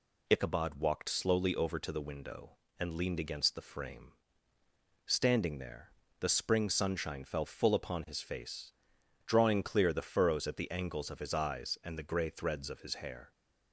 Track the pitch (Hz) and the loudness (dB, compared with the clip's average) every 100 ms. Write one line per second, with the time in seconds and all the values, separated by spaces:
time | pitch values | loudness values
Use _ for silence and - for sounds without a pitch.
0 | _ _ _ 104 87 85 80 71 78 76 | _ _ _ 4 4 0 -2 0 0 0
1 | - - 95 90 92 87 80 82 - 76 | -4 -2 4 4 4 2 0 -2 -4 -6
2 | 73 71 67 - - _ _ _ 87 82 | -6 -8 -10 -12 -14 _ _ _ -4 -2
3 | 90 85 78 73 - - - - 65 - | 0 -2 -2 -2 -2 -2 -10 -10 -10 -10
4 | 62 _ _ _ _ _ _ _ _ _ | -18 _ _ _ _ _ _ _ _ _
5 | - - 127 123 87 71 62 58 - _ | -6 2 4 4 2 -4 -10 -14 -18 _
6 | _ _ 90 - - 113 104 - 95 92 | _ _ 0 0 2 2 2 0 0 0
7 | - 69 67 82 78 - 113 104 - 87 | -4 -6 -4 -4 -4 2 4 4 0 -4
8 | 80 71 - 65 60 - - _ _ _ | -4 -8 -6 -8 -8 -12 -14 _ _ _
9 | _ _ - 113 113 104 - 107 90 80 | _ _ 4 6 6 4 2 4 4 2
10 | - - 90 78 76 - - 90 90 78 | -2 4 4 4 -2 -4 -4 -2 -2 -4
11 | 73 90 - 80 76 64 - - 85 80 | -6 -8 -2 0 0 -2 -6 -6 -6 -8
12 | 73 85 82 - 82 76 71 69 71 - | -2 0 0 -2 -2 -2 -6 -10 -8 -8
13 | 69 62 - _ _ _ _ | -8 -10 -16 _ _ _ _